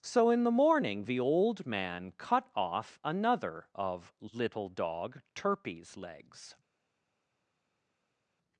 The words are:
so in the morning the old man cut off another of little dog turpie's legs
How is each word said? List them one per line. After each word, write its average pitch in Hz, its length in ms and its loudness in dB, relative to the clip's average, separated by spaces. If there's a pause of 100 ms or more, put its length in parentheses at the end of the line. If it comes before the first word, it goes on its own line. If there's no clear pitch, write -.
so 233 280 4
in 240 140 4
the 233 120 2
morning 247 460 4
the 123 180 -2
old 180 460 2
man 92 500 -4
cut 254 380 0
off 95 480 -2
another 175 720 -2
of 92 460 -6
little 110 480 -4
dog 87 540 -4 (120)
turpie's 107 640 -6
legs 85 580 -16 (2000)